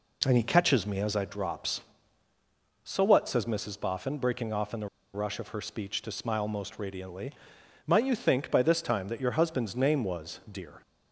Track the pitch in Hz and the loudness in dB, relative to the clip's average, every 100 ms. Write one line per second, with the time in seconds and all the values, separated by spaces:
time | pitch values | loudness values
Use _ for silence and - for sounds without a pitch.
0 | _ _ 135 123 107 170 175 120 98 98 | _ _ 2 2 6 4 6 2 2 -2
1 | 107 101 98 104 92 82 - - - _ | 0 -2 -4 -4 -4 -4 -6 -8 -12 _
2 | _ _ _ _ _ _ _ _ - - | _ _ _ _ _ _ _ _ -6 0
3 | 196 196 - 123 110 107 - 98 98 92 | 6 6 6 -2 0 -4 -4 -4 -2 -2
4 | 135 147 123 120 113 107 104 110 104 _ | -4 -2 -2 -2 -2 -2 -2 -4 -6 _
5 | _ 101 104 - 107 107 - - 98 - | _ -4 -4 -4 -6 -8 -8 -8 -6 -6
6 | - - 113 110 104 104 95 - 101 95 | -6 -6 -2 0 0 -2 -6 -6 -6 -6
7 | 92 90 123 - - - - - - 180 | -8 -8 -10 -10 -20 -20 -20 -16 2 2
8 | 262 247 - 165 - 131 131 165 - 107 | 4 0 2 2 4 4 4 2 2 -2
9 | 95 110 127 117 165 139 110 113 135 151 | -2 -2 0 2 2 2 -2 0 2 2
10 | 101 87 78 - - 101 80 - _ _ | 0 -4 -6 -14 -10 -10 -10 -16 _ _
11 | _ | _